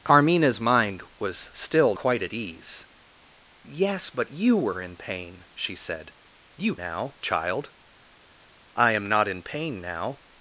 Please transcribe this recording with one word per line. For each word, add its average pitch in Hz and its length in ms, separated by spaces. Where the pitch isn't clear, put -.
Carmina's 147 560
mind 113 440
was 95 340
still 139 420
quite 123 280
at 87 100
ease. - 540
"Yes 180 460
but 123 220
you 214 260
were 98 240
in 90 160
pain," 90 480
she - 200
said. 80 380
"You 196 200
now 87 440
child! 90 500
I 117 180
am 104 160
not 107 180
in 92 160
pain 147 380
now." 90 380